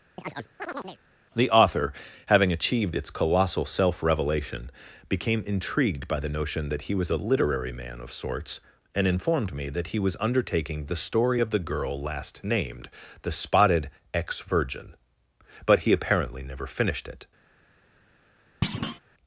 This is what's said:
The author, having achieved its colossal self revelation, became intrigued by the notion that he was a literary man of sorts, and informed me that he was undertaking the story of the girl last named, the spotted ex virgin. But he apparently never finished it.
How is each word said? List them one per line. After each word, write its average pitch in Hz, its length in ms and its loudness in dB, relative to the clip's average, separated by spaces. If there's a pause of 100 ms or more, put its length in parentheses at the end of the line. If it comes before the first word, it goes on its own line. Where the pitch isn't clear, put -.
(1400)
The 123 160 4
author, 85 420 6 (320)
having 98 260 6
achieved 87 440 0
its 82 160 -4
colossal 87 540 2
self 90 360 2
revelation, 76 680 0 (380)
became 110 360 0
intrigued 101 640 0
by 73 120 -2
the 73 100 -4
notion 76 400 -2
that 73 140 -4
he 101 120 -2
was 90 160 0
a 80 60 0
literary 73 540 0
man 60 280 -12
of 60 120 -10
sorts, 67 480 -2 (360)
and 98 100 2
informed 98 480 0
me 69 160 -6
that 82 180 -4
he 107 120 -2
was 95 200 0
undertaking 85 680 -2
the 76 100 -4
story 120 460 2
of 113 100 0
the 107 100 2
girl 71 420 -4
last 73 440 -6
named, 69 440 -4 (340)
the 85 100 -2
spotted 90 560 4 (240)
ex - 260 -2
virgin. 71 560 -4 (680)
But 104 140 6
he 110 140 2
apparently 67 520 0
never 67 240 -8
finished - 400 -2
it. - 180 -14 (2000)